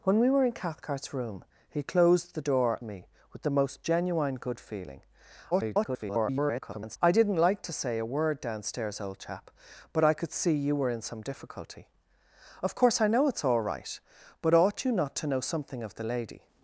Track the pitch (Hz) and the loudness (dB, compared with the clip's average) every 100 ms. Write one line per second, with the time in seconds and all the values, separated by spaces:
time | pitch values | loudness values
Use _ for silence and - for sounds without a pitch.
0 | - 208 247 277 254 - 175 151 - 139 | 2 4 4 4 2 0 -6 -6 -6 -6
1 | - 135 117 95 - _ _ 151 - 180 | -4 -4 -4 -6 -14 _ _ -6 0 4
2 | 175 175 - - 143 131 123 110 117 98 | 6 6 2 -6 0 2 4 0 -4 -10
3 | - _ _ - 151 139 139 - - 170 | -12 _ _ -6 0 2 0 -2 0 0
4 | 180 170 143 131 127 120 - 104 85 67 | 2 0 -2 -2 -6 -6 -6 -8 -8 -14
5 | _ _ - - - 185 110 104 214 127 | _ _ -20 -20 -2 -2 0 -2 -2 -4
6 | 104 104 110 135 147 156 - 107 110 - | -2 0 0 0 -2 -2 -6 -10 -10 2
7 | 170 190 208 175 175 208 - - 131 113 | 4 4 4 4 2 0 -6 -6 -2 -2
8 | 113 139 160 143 123 110 - - 107 - | -2 -2 -2 -2 -4 -6 -6 -4 -6 -4
9 | 101 98 - 95 - _ - - - 160 | -8 -8 -10 -12 -12 _ -20 -20 -6 2
10 | 156 156 165 - 180 151 143 143 131 117 | 2 2 -4 -2 0 0 0 0 0 -2
11 | - 113 110 135 127 - 82 - - _ | -6 -10 -10 -10 -12 -12 -12 -16 -20 _
12 | _ _ _ _ - - - - 247 - | _ _ _ _ -20 -6 -6 4 4 4
13 | 214 233 294 - 135 117 107 69 - - | 2 4 2 0 0 2 0 -6 -8 -16
14 | _ - - _ 165 165 190 - 262 220 | _ -20 -20 _ 4 6 4 2 -2 0
15 | 143 - 151 131 - 160 139 127 110 - | -2 -4 -2 -2 -2 -6 -6 -8 -8 -6
16 | 110 123 110 - _ _ | -4 -4 -6 -12 _ _